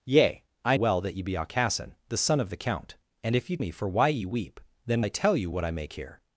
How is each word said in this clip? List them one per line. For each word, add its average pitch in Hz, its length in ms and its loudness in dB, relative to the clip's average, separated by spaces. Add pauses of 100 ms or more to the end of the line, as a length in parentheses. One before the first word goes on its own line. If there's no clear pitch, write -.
"Yea, 127 400 4 (220)
I 131 120 4
well 107 280 2
that 92 140 -6
ye 95 80 -6
be 92 140 -2
Aucassin, 98 580 -2 (120)
the 117 100 -4
son 156 220 2
of 101 100 -2
the 101 60 -6
Count, - 400 -6 (260)
and 117 140 0
if 123 140 -2
ye 180 80 -2
me 104 120 -4
for 101 180 -6
why 107 200 2
ye 135 180 -2
weep, 101 340 -6 (280)
then 117 160 2
I 107 80 2
tell 196 300 2
you 90 120 -2
what 85 140 -2
I 82 80 -2
make 78 220 -6
here." - 260 -12 (160)